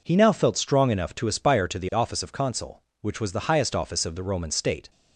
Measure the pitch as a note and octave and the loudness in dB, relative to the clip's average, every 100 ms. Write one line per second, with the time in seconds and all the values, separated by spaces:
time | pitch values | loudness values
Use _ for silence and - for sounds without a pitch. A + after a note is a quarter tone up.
0 | - F3+ A3 F3+ C3+ - - C#3 C3+ G2+ | 2 6 6 6 2 2 2 4 4 2
1 | E2 - A2+ - D3 B2+ F2+ E2+ F2+ G#2+ | -2 -4 -4 0 2 2 0 -2 -2 0
2 | A#2 - F#2 - C3+ A2+ D2 - _ _ | -2 -4 -8 -4 -4 -4 -10 -14 _ _
3 | G#2+ - G#2+ F#2+ - D#3+ - F#2+ D2 F2 | -8 -4 -4 -4 0 0 2 -2 -4 -4
4 | F#2 E2 F#2+ F#2+ D#2+ - C#3+ D#2+ - _ | -4 -6 -4 -4 -4 -2 -2 -4 -8 _
5 | _ | _